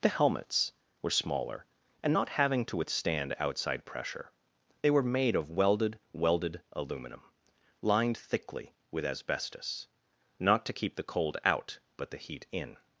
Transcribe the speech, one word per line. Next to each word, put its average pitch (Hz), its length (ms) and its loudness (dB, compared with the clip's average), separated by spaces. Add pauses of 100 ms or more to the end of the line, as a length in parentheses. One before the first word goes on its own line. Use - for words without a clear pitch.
The 220 80 4
helmets - 640 2 (280)
were 85 80 0
smaller, 62 560 -2 (360)
and 147 120 2
not 196 180 2
having 135 360 2
to - 100 -4
withstand 78 640 0
outside 69 440 -2
pressure - 460 -10 (500)
they 147 120 4
were 143 100 4
made 127 320 2
of 78 160 0
welded 101 480 2 (140)
welded 82 500 2 (100)
aluminum, 67 500 -6 (600)
lined 113 340 2
thickly - 600 -6 (160)
with 80 120 -2
asbestos, - 840 -6 (500)
not 101 280 4
to - 80 -6
keep - 220 -4
the - 140 -8
cold 80 360 -2
out, - 320 0 (180)
but 71 140 -8
the 71 80 -10
heat - 340 -12
in. 69 240 -6 (240)